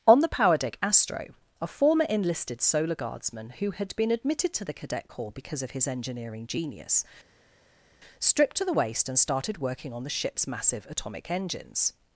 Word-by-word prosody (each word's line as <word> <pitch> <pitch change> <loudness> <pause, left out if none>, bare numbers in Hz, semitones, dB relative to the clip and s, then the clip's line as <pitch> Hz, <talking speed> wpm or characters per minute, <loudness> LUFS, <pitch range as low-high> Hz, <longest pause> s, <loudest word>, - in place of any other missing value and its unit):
On 230 +5 +11
the 330 - +3
power 185 - +4
deck - - -5
Astro, 200 +1 +5 0.3
a - - -3
former 315 +3 +3
enlisted 175 - -2
Solar 160 +4 +3
Guardsman 115 -3 -7
who 200 +11 -4
had 200 +1 -7
been 220 0 0
admitted 295 +9 0
to 205 - -2
the 150 - -6
Cadet - - -8
Corps 105 - -10
because 135 +3 -7
of 130 - -7
his 135 0 0
engineering 120 -3 -8
genius, 155 +4 0 1.2
stripped 295 -2 +5
to 390 - +1
the 360 - -1
waist 115 - +1
and 130 0 +3
started 135 +12 +2
working 130 -1 -6
on 120 +1 -9
the 140 - -8
ship's - - -1
massive - - +1
atomic - - -7
engines. 180 0 -2
160 Hz, 180 wpm, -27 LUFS, -, 1.2 s, On